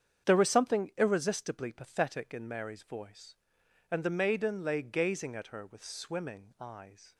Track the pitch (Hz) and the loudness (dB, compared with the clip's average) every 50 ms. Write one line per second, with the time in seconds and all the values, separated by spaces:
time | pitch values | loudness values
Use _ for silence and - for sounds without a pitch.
0 | _ _ _ _ _ - 185 185 196 - - 240 247 - 233 208 190 - _ - | _ _ _ _ _ 6 8 8 8 6 6 4 4 6 2 0 0 -2 _ 2
1 | 220 208 202 170 143 196 214 - - - 113 - 131 120 107 - 131 - - - | 4 4 4 2 2 -2 -4 -2 -6 -6 -6 -4 -6 -8 -8 -10 -18 -8 -2 0
2 | 160 139 - 139 - _ - 120 113 117 117 113 110 110 107 104 - _ 127 110 | 0 0 -2 -8 -8 _ -10 -10 -8 -6 -6 -6 -6 -6 -8 -12 -12 _ -10 -10
3 | 104 101 101 - - - - _ _ _ _ _ _ _ _ _ _ _ 170 165 | -10 -12 -16 -20 -20 -20 -20 _ _ _ _ _ _ _ _ _ _ _ -4 -2
4 | 160 175 170 180 190 196 220 208 214 214 208 196 165 151 151 151 135 120 107 160 | 0 0 0 2 2 2 2 2 0 -2 -2 -2 -2 -2 -2 -2 -2 -2 0 2
5 | 165 180 196 - - 135 120 110 104 - - 107 104 95 - 110 - - - - | 2 2 0 -4 -6 -8 -8 -8 -10 -10 -10 -12 -12 -12 -16 -16 -14 -14 -12 -12
6 | - - 165 175 175 135 107 95 98 104 135 _ 127 120 113 104 98 98 101 - | -10 -6 -6 -6 -6 -8 -10 -12 -16 -20 _ _ -14 -14 -14 -14 -16 -18 -20 -20
7 | - - _ | -20 -20 _